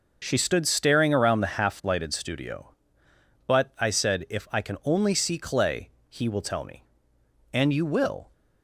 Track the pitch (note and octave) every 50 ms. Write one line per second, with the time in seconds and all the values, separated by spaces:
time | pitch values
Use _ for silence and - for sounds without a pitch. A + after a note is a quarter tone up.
0 | _ _ _ _ - - D3 B2 - - - F3+ D#3 - - - - D3 C#3+ D3+
1 | D#3 D3+ D3 C3+ A#2 A#2 A2+ A2 G2+ F#2 - - G#2+ G2+ - - - G2 F#2 F2
2 | E2 D#2 D2+ - - - F2 C#2 B1+ A#1+ A1+ - - - _ _ _ _ _ _
3 | _ _ _ _ _ _ _ _ _ - C3 C3 C3 - _ - A#2 A2 G2+ -
4 | - G#2+ G2 F#2 E2+ _ - G#2 - - - A2 G2+ - G2+ - _ C#3+ D#3+ F#3+
5 | G#3 G#3 F#3+ - - - E3+ D#3+ - - - B2+ G#2 E2+ C2+ A1+ - - _ _
6 | _ _ - - A#2+ A#2 G2+ G2+ - - F#2 D#2+ B1+ G1+ G1+ - _ _ _ _
7 | _ _ _ _ _ _ _ _ _ _ - B2 C#3 D3 C#3+ C#3+ E3+ D3+ D3 B3
8 | C#4 - G1+ - - - _ _ _ _ _ _